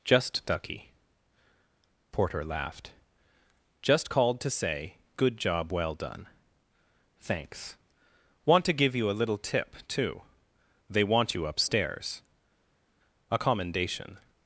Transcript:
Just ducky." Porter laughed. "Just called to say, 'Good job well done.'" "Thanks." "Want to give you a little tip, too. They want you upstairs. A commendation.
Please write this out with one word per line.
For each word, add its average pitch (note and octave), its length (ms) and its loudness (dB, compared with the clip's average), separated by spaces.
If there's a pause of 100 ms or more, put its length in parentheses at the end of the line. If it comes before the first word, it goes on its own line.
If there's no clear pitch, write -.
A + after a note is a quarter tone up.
Just - 420 2
ducky." - 480 -4 (1160)
Porter F2+ 320 0
laughed. D#2 480 -8 (880)
"Just D3 300 2
called B2 320 2
to C#3 100 -4
say, D#2 480 -4 (180)
'Good B2 200 2
job E2+ 360 -2
well E2 220 0
done.'" - 320 -10 (920)
"Thanks." - 580 -8 (680)
"Want F3 200 6
to F#3 80 2
give C#3 220 2
you A2 160 2
a - 20 0
little A2 240 0
tip, - 400 -4 (100)
too. - 360 -4 (640)
They G#2 140 4
want A2 320 4
you E2 120 -2
upstairs. - 760 -2 (1080)
A A2+ 60 0
commendation. F#2 840 -2 (280)